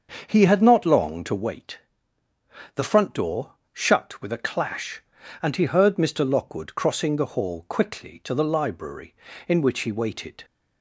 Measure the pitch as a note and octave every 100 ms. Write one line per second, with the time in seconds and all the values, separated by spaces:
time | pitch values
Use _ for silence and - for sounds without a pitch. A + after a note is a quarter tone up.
0 | _ - - G#3+ F3+ G3 A3+ A#3 E3+ C#3
1 | D#2 E2 F2 G2+ G#2+ E2+ - - _ _
2 | _ _ _ _ _ - - - B2+ G#3+
3 | G3+ - E2+ F#2 C#3 _ _ - - G#3
4 | - - G2+ A#2 - - C#3+ G2 - -
5 | _ _ - - D#3 C3 D3 E3+ G3+ F#3+
6 | D#3+ - C3+ C3+ - D#2+ - - D#3+ -
7 | D#3 D3 C#3+ - F#2+ E2+ _ - - -
8 | - - - B2+ D3+ D#3+ C#3 F2 D2+ C#2
9 | D2+ _ - - - F3 C3+ - A#2 G#2
10 | A2+ - - - - _ _ _